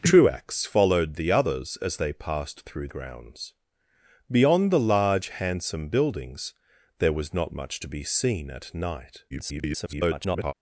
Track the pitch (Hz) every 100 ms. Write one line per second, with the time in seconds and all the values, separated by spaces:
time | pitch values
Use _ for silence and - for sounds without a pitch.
0 | 175 185 110 64 - - - 107 98 90
1 | 80 76 82 107 104 65 65 - 95 -
2 | 76 73 - 76 71 - - - 71 69
3 | 65 60 58 - - _ _ _ _ _
4 | _ _ _ 120 139 175 196 175 113 101
5 | 101 98 - - 92 90 - 80 76 120
6 | 147 90 64 69 - _ _ _ _ _
7 | 82 78 76 90 82 71 67 - 73 76
8 | 71 - 127 95 71 62 - 85 87 73
9 | - - _ 65 - 71 76 76 - 73
10 | 85 76 95 90 73 71